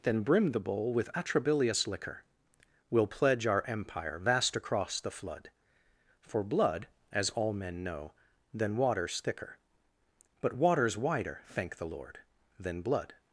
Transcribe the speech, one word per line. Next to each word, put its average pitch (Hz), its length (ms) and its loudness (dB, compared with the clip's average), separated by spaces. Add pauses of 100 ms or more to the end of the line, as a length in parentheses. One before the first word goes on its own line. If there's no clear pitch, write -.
Then 113 180 2
brim 160 300 6
the 113 80 0
bowl 104 340 0
with 117 200 0
atrabilious 143 760 2
liquor! - 360 -8 (680)
We'll 113 180 6
pledge 123 400 2
our 104 200 2
Empire 85 520 -6
vast 120 360 2
across 107 460 -2
the 104 100 -6
flood: - 400 -12 (720)
For 107 220 -2
Blood, 107 440 0 (240)
as 101 200 0
all 110 220 0
men 90 300 -6
know, 78 300 -6 (400)
than 107 240 0
Water's 110 440 0
thicker, - 380 -6 (840)
But 127 120 0
water's 127 440 4
wider, 110 500 -2
thank - 300 -6
the - 100 -6
Lord, 73 320 -10 (400)
than 87 220 -6
Blood. 110 340 -4 (180)